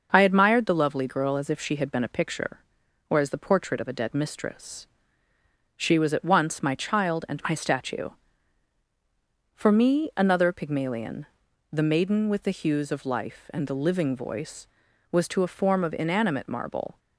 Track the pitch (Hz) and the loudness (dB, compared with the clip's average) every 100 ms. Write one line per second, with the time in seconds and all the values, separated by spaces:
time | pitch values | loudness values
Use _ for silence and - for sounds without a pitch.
0 | _ 190 196 196 202 233 220 165 147 139 | _ 6 6 6 6 4 2 2 2 0
1 | 131 135 139 139 139 151 - 143 139 123 | -4 -2 0 0 -2 -6 -4 -2 -2 -2
2 | 117 - 170 - - - _ _ _ _ | -4 -4 -4 -4 -8 -8 _ _ _ _
3 | _ 156 143 147 - 190 - 131 123 127 | _ 0 0 -4 2 2 2 -6 -6 -4
4 | 113 143 147 - - - - - - _ | -4 -2 -4 -6 -10 -10 -18 -18 -20 _
5 | _ _ _ _ _ _ _ _ - 160 | _ _ _ _ _ _ _ _ 2 2
6 | 156 151 165 185 156 - 147 135 - 214 | 4 0 4 4 4 -2 -4 -2 -2 0
7 | 185 165 - 151 - 156 - 131 - - | 0 -2 -4 -6 -4 -4 0 -2 -2 -8
8 | - - _ _ _ _ _ _ _ _ | -8 -12 _ _ _ _ _ _ _ _
9 | _ _ _ _ _ _ 220 208 247 285 | _ _ _ _ _ _ 4 6 4 2
10 | 320 - 196 180 175 - 151 143 131 117 | -2 0 2 4 4 0 -4 -2 -2 -4
11 | 110 - 151 _ _ _ _ 151 156 160 | -6 -10 -14 _ _ _ _ -2 2 2
12 | 190 208 214 202 202 - 151 147 147 143 | 2 0 0 -2 -2 -4 -2 -2 -2 -6
13 | 135 123 113 - - 151 139 135 151 185 | -4 -4 -6 -12 -10 -6 -4 -2 0 0
14 | 143 127 - 110 - - - _ _ _ | -2 -2 -6 -8 -8 -14 -20 _ _ _
15 | _ 175 170 - 180 - 196 190 170 - | _ -2 0 -2 -2 0 0 2 0 -2
16 | 160 190 220 135 - 120 - - - - | -2 0 0 -2 -6 -8 -6 -8 -8 -14
17 | _ | _